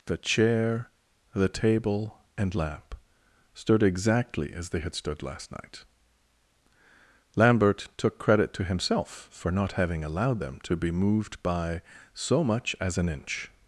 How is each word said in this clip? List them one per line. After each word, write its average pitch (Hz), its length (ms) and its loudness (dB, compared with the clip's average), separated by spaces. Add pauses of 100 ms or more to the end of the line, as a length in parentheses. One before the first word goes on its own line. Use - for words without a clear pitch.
The 85 120 -2
chair, 113 720 0 (420)
the 95 160 2
table, 110 680 0 (180)
and 95 180 -2
lamp 76 400 -6 (580)
stood 110 300 2
exactly 98 720 0
as 87 160 -10
they 87 100 -4
had 80 160 -8
stood 76 260 -8
last 69 300 -12
night. - 340 -16 (1500)
Lambert 107 600 6
took - 220 0
credit 107 360 4
to - 100 -4
himself - 680 -4
for - 200 -4
not 95 220 0
having 87 300 -2
allowed 95 380 -2
them 69 240 -8
to 90 120 -2
be 85 160 -2
moved 101 520 0
by 85 380 -2 (320)
so 147 300 0
much 117 360 0
as 92 180 -2
an 87 100 0
inch. - 440 -8 (160)